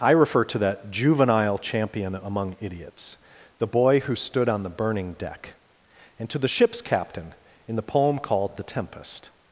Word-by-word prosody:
I - - +6
refer 150 -7 +6
to 120 - -3
that 100 -1 -1
juvenile 110 -3 +4
champion 105 -3 -3
among 100 -1 -5
idiots, 90 -6 -10 0.4
the - - 0
boy 130 +3 +5
who 135 -2 -3
stood 125 +2 0
on 105 -3 -1
the 95 - -7
burning 100 -1 -3
deck, - - -11 0.6
and 115 0 -8
to 150 - -1
the 135 - +1
ship's 235 - +3
captain 80 - -3 0.3
in 115 - -6
the 110 - -1
poem 140 +5 +2
called 100 -7 -2
The - - -9
Tempest. - - -8
110 Hz, 170 wpm, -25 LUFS, 100-135 Hz, 0.6 s, I